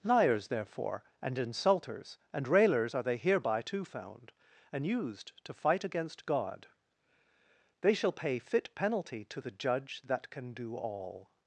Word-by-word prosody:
Liars 200 - +5
therefore 110 -5 -4 0.2
and 130 -1 -3
insulters 135 - +1 0.2
and 140 -3 -3
railers 170 - +6
are 125 - 0
they 125 -1 0
hereby 140 - +3
too 195 +9 -4
found, - - -12 0.4
and 140 +2 -3
used 175 - -3
to - - -10
fight 190 +3 +2
against 165 -4 -4
God, - - -2 1.1
they 205 +4 +7
shall 200 -3 +2
pay 135 -6 -2
fit 230 - 0
penalty 185 - -1
to - - -9
the - - -7
Judge 130 +6 -2
That 130 -1 -2
can 125 -4 -10
do 120 0 -7
all. 100 -6 -8
130 Hz, 150 wpm, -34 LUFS, 115-190 Hz, 1.1 s, they